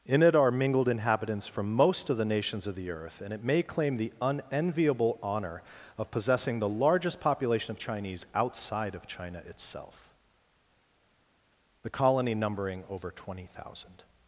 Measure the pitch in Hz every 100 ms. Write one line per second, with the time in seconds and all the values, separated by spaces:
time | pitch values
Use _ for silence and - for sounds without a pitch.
0 | - 139 165 160 131 123 135 131 123 113
1 | 113 110 107 104 - - 101 113 160 180
2 | - 117 107 107 101 107 101 95 90 82
3 | 82 - 98 107 117 160 175 - 147 123
4 | 113 - 127 143 - 139 175 156 156 120
5 | 117 - 101 107 90 85 - - - -
6 | 110 120 110 127 - 117 104 107 139 180
7 | 175 - 156 135 127 113 - 107 - 107
8 | 101 92 - 107 123 - - 107 104 90
9 | - - 87 87 - 85 - 73 - -
10 | - _ _ _ _ _ _ _ _ _
11 | _ _ _ _ _ _ _ _ 113 -
12 | 131 131 123 107 107 101 98 92 92 95
13 | 87 - - 92 92 - - - 90 90
14 | - _